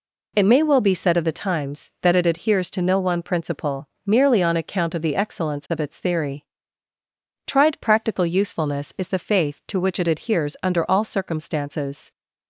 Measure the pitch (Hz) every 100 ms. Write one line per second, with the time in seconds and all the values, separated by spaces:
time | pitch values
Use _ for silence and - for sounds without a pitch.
0 | _ _ _ - 196 254 311 269 202 180
1 | 185 170 165 - 202 170 139 143 - _
2 | 175 180 170 165 - 202 180 - 180 190
3 | 185 175 - 175 - 160 151 139 143 _
4 | - 220 277 226 170 165 160 196 170 165
5 | 156 - 214 - 156 147 - 156 147 -
6 | 180 175 147 143 _ _ _ _ _ _
7 | _ _ _ _ - 269 302 - - 220
8 | - - 175 175 202 - 147 143 147 -
9 | 185 180 - 202 151 - - 185 185 -
10 | 170 156 - 190 151 - 185 180 - 190
11 | 220 202 - 156 - 151 143 - 139 139
12 | - _ _ _